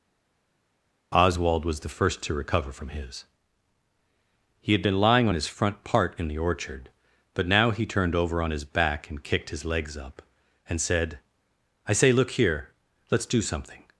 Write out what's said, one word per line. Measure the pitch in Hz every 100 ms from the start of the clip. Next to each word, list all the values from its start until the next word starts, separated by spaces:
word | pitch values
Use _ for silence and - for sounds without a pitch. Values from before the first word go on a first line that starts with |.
| _ _ _ _ _ _ _ _ _ _ _
Oswald | 90 92 87 85 82
was | 80 76
the | 80
first | - 95 -
to | -
recover | 73 69 87 69
from | - 71
his. | 76 65 - - _ _ _ _ _ _ _ _ _ _ _ _ _
He | -
had | 104
been | 98 98
lying | 107 120 113
on |
his | 87 -
front | - 104 -
part | - 117 87 -
in | 80
the | 76
orchard, | 85 85 - 65 65 _ _ _ _
but | - 87
now | 101 117
he | 104
turned | 101 101 90
over | 87 85 85
on | 82
his | 76
back | 73 85 80 73 -
and | 73
kicked | - 92 -
his | 76
legs | 80 82 73 73
up, | 67 - _ _ _ _ -
and | 85
said | - 87 82 - _ _ _ _ _ _
'I | -
say, | 104 135
look | 123 127
here; | - 101 73 67 _ _ _ _
let's | 120
do | - 120
something. | - 78 - - _